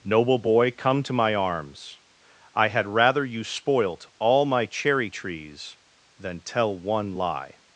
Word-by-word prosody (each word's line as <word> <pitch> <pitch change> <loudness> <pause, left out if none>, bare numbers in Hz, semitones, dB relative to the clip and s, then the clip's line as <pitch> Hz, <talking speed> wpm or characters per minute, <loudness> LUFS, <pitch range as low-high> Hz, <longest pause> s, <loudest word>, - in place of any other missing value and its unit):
"Noble 115 +5 +3
boy 115 +2 +3
come 130 +3 0
to 130 - -7
my 110 -3 +2
arms! 85 -8 -5 0.6
I - - +4
had - - -1
rather 120 +7 +4
you 115 -4 -7
spoilt 135 +6 -2
all 130 +6 +4
my 125 -4 +1
cherry 125 0 0
trees 75 -5 -11 0.4
than 95 -3 -10
tell 110 +3 -2
one 100 +1 -4
lie!" 90 -1 -5
110 Hz, 145 wpm, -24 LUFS, 95-125 Hz, 0.6 s, I